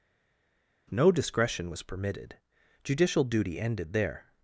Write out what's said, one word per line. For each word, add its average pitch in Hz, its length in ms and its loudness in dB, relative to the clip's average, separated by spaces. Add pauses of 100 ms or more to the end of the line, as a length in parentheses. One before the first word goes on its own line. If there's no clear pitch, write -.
(920)
No 151 220 6
discretion 113 580 -2
was 82 140 -10
permitted. 92 560 -8 (460)
Judicial 147 420 2
duty 101 340 0
ended 95 360 -4
there. 92 320 -2 (160)